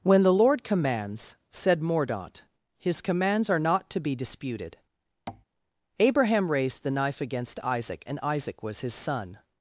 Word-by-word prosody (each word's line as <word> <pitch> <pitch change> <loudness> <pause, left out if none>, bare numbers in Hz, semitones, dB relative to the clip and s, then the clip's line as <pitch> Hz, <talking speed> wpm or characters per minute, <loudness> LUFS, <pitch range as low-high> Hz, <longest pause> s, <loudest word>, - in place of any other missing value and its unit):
"When 195 +1 +7
the 185 -1 +7
Lord 240 +7 +5
commands," 120 - -2 0.2
said 180 -3 +2
Mordaunt, 145 - -2 0.4
"His 175 -2 -2
commands 195 +3 +1
are 175 - +4
not 165 +4 +2
to 195 - -2
be 150 -5 -2
disputed. 125 -7 -8 1.2
Abraham 225 - +4
raised 130 -3 -1
the 140 - -1
knife 140 +1 -1
against 125 -3 -6
Isaac, 120 -3 -4
and 140 +3 -7
Isaac 145 -1 -3
was 110 -1 -8
his 125 -3 -5
son." 105 - -6
145 Hz, 150 wpm, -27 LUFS, 125-190 Hz, 1.2 s, When